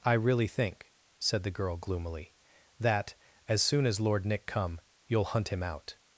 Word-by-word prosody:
"I 120 - +5
really 120 0 +4
think," - - -3 0.3
said - - +2
the 100 - -2
girl 90 -2 -3
gloomily, 85 -3 -6 0.5
"that 110 -3 +1 0.3
as 110 -2 +4
soon 145 -2 +5
as 110 -4 +2
Lord 105 -2 +1
Nick 105 -1 -2
come, 85 -5 -3 0.3
you'll 110 -5 +2
hunt 115 -3 -1
him 95 -3 -3
out!" 80 -5 -7
105 Hz, 175 wpm, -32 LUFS, 90-115 Hz, 0.5 s, I